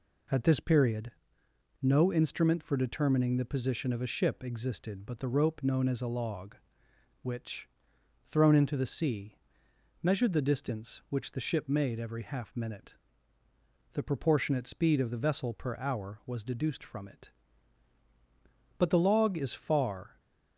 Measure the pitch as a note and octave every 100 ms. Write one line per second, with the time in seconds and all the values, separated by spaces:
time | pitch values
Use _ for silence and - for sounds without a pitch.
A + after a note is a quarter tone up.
0 | _ _ _ C3+ E3 D3+ - D#3 B2+ A2
1 | A2+ _ _ _ _ _ _ _ B2+ C#3
2 | F#3 F3 D#3+ - E3 E3+ - C3+ B2+ -
3 | D3 C3 B2 B2 B2+ C#3 B2 A#2+ B2+ A#2+
4 | B2 - E3+ - B2+ A#2 B2 A#2+ - G2
5 | G#2 A#2+ B2+ C3+ D#3 D#3 C3+ C3 C3 A#2+
6 | A#2+ A#2+ A#2 F#2+ G2 - _ _ _ _
7 | _ _ B2+ B2 - - - _ _ _
8 | _ _ _ D3+ D#3 D3+ C#3+ C#3 C3 -
9 | D#3 G#2+ G#2 _ _ _ _ _ _ _
10 | E3+ F#3+ A#3+ D#3+ C3+ C#3+ - A2 A2 -
11 | _ C#3 - C3+ - D#3+ - D3 C#3 A2+
12 | A#2 A2+ - C3+ A2+ B2 A2+ G2+ - _
13 | _ _ _ _ _ _ _ _ _ -
14 | C3+ C#3+ - D3+ - C3 A#2+ - E3 D3
15 | A#2+ A2+ D3 D3 B2 A2 B2+ A#2 C3+ A#2+
16 | G2 G#2+ - A#2+ G#2+ A#2+ D3+ C#3+ - G#2+
17 | G2+ - - _ _ _ _ _ _ _
18 | _ _ _ _ _ _ _ _ E3+ E3+
19 | F#3 A3 A3 F3 C#3 - - D3+ A#2+ F#2+
20 | F2+ _ _ _ _